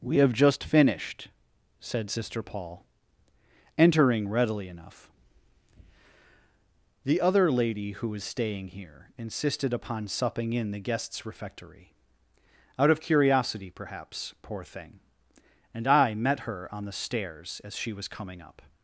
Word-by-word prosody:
"We 125 - -1
have 140 -3 +7
just 140 +4 +5
finished," 150 -3 +3 0.5
said 110 -4 -5
Sister 115 +1 -4
Paul, 90 -5 -11 0.9
entering 150 -10 +6
readily 110 -2 0
enough. 85 -2 -18 1.9
"The 140 - +2
other 185 -1 +5
lady 115 -5 -1
who 110 +3 -5
was 105 -2 -7
staying 100 -5 -4
here 90 -4 -16
insisted 135 +3 -2
upon 110 -3 -5
supping 115 +2 -2
in 115 -4 -2
the 100 - -6
guests' 115 +3 -5
refectory - - -14 0.9
out 145 +3 +6
of 160 -1 +5
curiosity 135 - +3
perhaps, - - -10
poor - - -9
thing - - -15 0.7
and 115 +2 -6
I 135 -4 +6
met 135 +6 0
her 105 -5 -8
on 105 0 -7
the 100 - -9
stairs 90 -7 -6
as 105 - -11
she 115 - -4
was 100 0 -7
coming 90 -5 -12
up." 80 - -21
115 Hz, 135 wpm, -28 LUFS, 100-135 Hz, 1.9 s, have